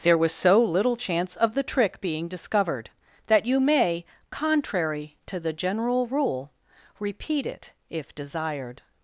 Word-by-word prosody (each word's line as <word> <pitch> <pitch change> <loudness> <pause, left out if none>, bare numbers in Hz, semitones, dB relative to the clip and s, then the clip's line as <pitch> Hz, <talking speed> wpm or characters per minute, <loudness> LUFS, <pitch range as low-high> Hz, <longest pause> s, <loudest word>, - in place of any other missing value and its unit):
There 170 -1 +7
was 165 0 +3
so 185 +7 +6
little 220 +4 +2
chance 180 -6 -2
of 225 -1 +2
the 275 - +1
trick 240 -7 +1
being 165 -2 -3
discovered, 175 - -1 0.4
that 220 0 +5
you 265 +2 +3
may, 240 - +3 0.2
contrary 165 - -1
to 185 -2 -5
the 165 -1 -2
general 225 +9 0
rule, 235 - -1 0.5
repeat 260 +8 -3
it - - -8 0.2
if 160 -5 -7
desired. 145 -3 -5
180 Hz, 145 wpm, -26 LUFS, 160-240 Hz, 0.5 s, There